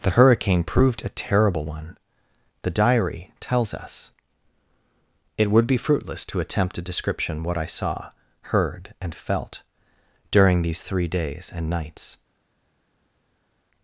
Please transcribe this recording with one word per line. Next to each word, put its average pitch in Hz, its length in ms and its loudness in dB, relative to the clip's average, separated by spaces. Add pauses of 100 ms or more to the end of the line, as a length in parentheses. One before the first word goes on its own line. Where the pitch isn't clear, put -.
The 98 80 2
hurricane 113 520 4
proved - 420 2
a 101 40 -4
terrible 101 540 0
one. 78 320 -8 (680)
The 90 80 -2
diary 104 720 0
tells 123 320 -2
us: - 380 -10 (1200)
"It 104 160 2
would 117 160 4
be 131 80 2
fruitless - 500 -2
to - 140 -4
attempt 90 380 -2
a 87 40 -4
description 87 640 -4
what 85 140 -2
I 80 80 -2
saw, - 460 -4 (320)
heard, 87 580 -2
and 87 120 -6
felt, - 480 -6 (680)
during 92 300 6
these 82 200 -2
three 90 260 -2
days 82 460 -4
and 82 140 -4
nights. 82 500 -4 (1700)